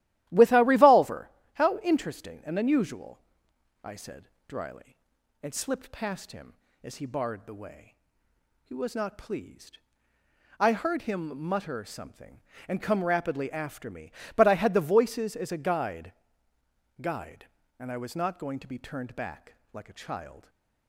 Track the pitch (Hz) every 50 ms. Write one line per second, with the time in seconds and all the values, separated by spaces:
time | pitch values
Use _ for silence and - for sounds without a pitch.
0 | _ _ _ _ _ _ 175 180 233 - 247 240 240 254 269 214 277 285 254 196
1 | 143 - 92 67 - - _ _ _ _ _ - 294 349 370 - - 349 320 -
2 | - 170 135 - - - 82 78 - 147 165 196 226 262 302 277 190 - 123 92
3 | - - 62 _ _ _ _ _ _ _ _ _ _ _ _ _ - 107 104 104
4 | - - 69 69 98 _ _ _ _ - 143 117 85 69 64 58 - _ _ _
5 | _ _ _ _ _ _ _ _ - 151 - - - - 262 262 - - - -
6 | 226 208 190 - - - - 90 67 62 - _ _ _ _ _ - - - -
7 | 147 127 120 143 123 117 110 98 104 - 107 101 104 87 73 71 - - _ _
8 | _ _ _ _ _ _ _ _ _ _ _ _ _ _ 247 254 247 240 - 226
9 | 214 196 - - - - 208 139 87 - - - - - - _ _ _ _ _
10 | _ _ _ _ _ _ _ _ _ _ - _ 196 226 226 196 - 330 349 294
11 | - 226 202 180 165 151 143 135 156 170 190 202 196 170 135 113 104 - - -
12 | 92 - - _ - - - - _ _ - - - - 180 - - - 214 196
13 | 180 170 175 175 170 175 143 139 139 123 - 156 156 143 - - - 117 92 82
14 | 78 - - - - - - - 214 202 196 165 196 233 185 202 156 143 190 226
15 | 247 226 - 240 226 214 - - 180 - 180 160 139 185 175 160 131 104 87 82
16 | 82 87 _ _ _ _ _ _ _ _ _ _ _ _ _ _ _ _ _ -
17 | 131 170 160 113 82 - - - - _ _ _ _ _ _ _ 123 127 123 123
18 | 123 120 - 170 170 190 185 - 156 139 139 135 - 131 131 120 - - 151 135
19 | 127 117 - - 120 92 73 - _ - _ _ _ _ - 107 101 - 95 -
20 | - - 143 90 80 69 65 - _ _ _ _ _ _ _ _ _